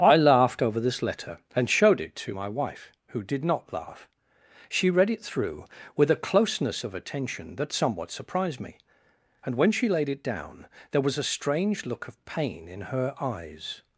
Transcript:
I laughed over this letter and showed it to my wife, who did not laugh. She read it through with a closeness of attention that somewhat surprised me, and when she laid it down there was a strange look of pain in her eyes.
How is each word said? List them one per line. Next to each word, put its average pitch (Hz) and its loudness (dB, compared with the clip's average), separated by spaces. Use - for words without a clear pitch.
I 151 8
laughed 135 6
over 113 0
this 120 -2
letter 90 -6
and 123 0
showed 208 4
it - -8
to - -8
my 98 -6
wife, 113 -8
who 117 -6
did 135 -4
not 165 -2
laugh. 80 -12
She - 0
read 185 4
it 214 -4
through 85 -6
with 147 6
a 156 6
closeness - 0
of 95 -8
attention 92 -8
that 147 -6
somewhat 95 -2
surprised 180 -6
me, - -14
and 123 -4
when 185 4
she 233 0
laid 156 0
it 139 -6
down 82 -8
there 143 4
was 135 0
a 139 -4
strange 180 -2
look 123 -8
of - -18
pain 87 -6
in 92 -10
her 131 -4
eyes. 85 -8